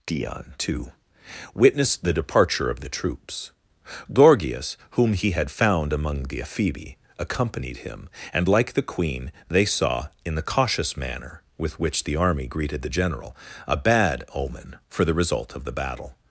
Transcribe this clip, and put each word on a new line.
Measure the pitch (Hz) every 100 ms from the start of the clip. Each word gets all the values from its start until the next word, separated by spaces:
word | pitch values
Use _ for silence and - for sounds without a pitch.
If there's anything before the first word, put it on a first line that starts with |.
Dion, | - 76 58 - - -
too, | - - 64 _ _ _ - - -
witnessed | - 131 143 139 -
the | 87
departure | 80 - 117 95 - 64
of | 60
the | 67
troops. | - - - - - - _ _ _ - - -
Gorgias, | 110 151 131 69 60 - - -
whom | - 117
he | 101 104
had | 85 71
found | - 110 87 73
among | 76 76 71
the | 67 60
Ephebi, | - - 98 67 - - _ -
accompanied | - - 120 - 64 60
him | - 53 - - -
and, | 78 87
like | 104 120
the | -
Queen, | 135 - 82 62 65 - -
they | 90
saw, | 104 - 69 62 67 _
in | 85
the | 78
cautious | - - 127 - 78 -
manner | 65 60 62 - _ -
with | 78 -
which | 80 -
the | -
army | 73 90 76 62
greeted | 80 76 76
the | 73
general, | 78 90 65 - - - - -
a | 71
bad | 107 117 92 65 -
omen | - 67 58 - - _
for | -
the | 82
result | 80 87 58 57
of | -
the | -
battle. | 62 67 62 - - _